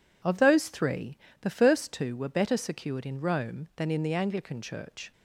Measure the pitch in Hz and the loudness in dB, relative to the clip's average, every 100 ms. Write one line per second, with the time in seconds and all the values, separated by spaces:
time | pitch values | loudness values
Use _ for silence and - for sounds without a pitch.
0 | _ _ 175 185 269 311 - - 139 127 | _ _ -4 6 6 6 2 -2 -2 -2
1 | 113 - - _ 196 - 247 302 - - | -8 -14 -20 _ -8 4 6 6 -2 -6
2 | 131 120 139 175 202 240 - 156 147 131 | -4 -4 -4 -2 0 0 -2 -8 -6 -6
3 | 135 135 165 165 117 107 156 - 160 156 | -6 -4 -2 -2 -2 -8 -12 -6 -2 0
4 | 156 165 196 190 - 127 - - - - | 0 0 -2 -4 -8 -10 -8 -10 -12 -16
5 | - _ | -18 _